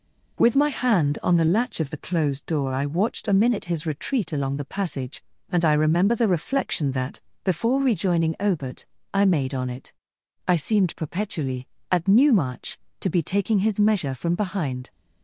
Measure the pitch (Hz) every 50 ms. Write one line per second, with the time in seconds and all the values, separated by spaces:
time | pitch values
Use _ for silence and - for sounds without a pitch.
0 | _ _ _ _ _ _ _ - 202 240 220 277 294 294 - - 247 254 220 175
1 | 147 143 147 - - 185 180 165 165 160 180 220 247 - - - 156 - - -
2 | - - 180 165 156 143 139 139 _ - 165 147 135 131 131 135 143 143 147 170
3 | 202 - - - - 208 196 190 220 240 240 - - 175 175 156 - 160 143 _
4 | - - 277 254 190 - 156 139 139 135 139 143 143 _ - 202 196 170 - 139
5 | 127 127 - - _ - - - _ _ - - 165 156 151 147 156 151 160 170
6 | 185 202 240 214 240 202 180 160 - - 269 277 - - - - 156 139 127 135
7 | 127 - - - _ - - - _ 190 175 - - 233 262 277 277 262 220 -
8 | - 185 175 165 160 160 - - 202 208 185 - 135 127 - - - _ - -
9 | - _ - 196 202 196 175 147 131 131 135 131 127 127 123 127 _ - _ _
10 | _ _ _ _ _ _ _ _ _ - 175 165 - - 226 208 190 170 - -
11 | 160 - - 175 214 - - 165 143 131 127 127 127 _ - - - _ 185 175
12 | 170 190 196 233 285 302 247 185 139 127 123 - - - - _ - - _ _
13 | - 185 151 175 - - 185 202 190 - 220 196 190 220 190 - 208 214 214 185
14 | - 139 131 - - 170 175 170 202 185 - 202 156 135 127 127 123 - _ _
15 | _ _ _ _